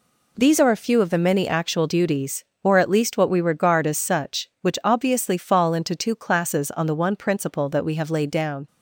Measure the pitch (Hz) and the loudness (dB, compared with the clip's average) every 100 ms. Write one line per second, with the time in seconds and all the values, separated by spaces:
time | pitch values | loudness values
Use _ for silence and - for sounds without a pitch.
0 | _ _ _ - 262 311 269 214 - 240 | _ _ _ 2 4 6 4 2 2 2
1 | 180 175 175 190 180 160 170 175 160 170 | 2 2 2 0 0 -4 -2 -2 0 0
2 | 170 143 135 - _ _ 196 190 170 202 | 0 0 -4 -8 _ _ 2 4 4 2
3 | 233 - 190 180 170 156 180 165 151 151 | 0 0 0 2 0 0 2 2 0 -4
4 | - 170 139 - - _ 185 - 202 233 | -2 -2 -2 -10 -10 _ -4 -2 0 0
5 | 254 254 - 180 - 190 165 165 165 170 | 0 -2 -2 -4 2 2 2 0 -4 -4
6 | 226 226 - 175 170 160 143 - 160 156 | -4 -6 -2 -2 0 -4 -4 -4 -2 0
7 | 175 208 - 202 220 - 143 147 160 156 | -2 -2 -4 -4 -4 -4 -2 -2 -2 -4
8 | 156 160 147 160 156 139 143 _ | -4 -2 -2 -2 -4 -8 -12 _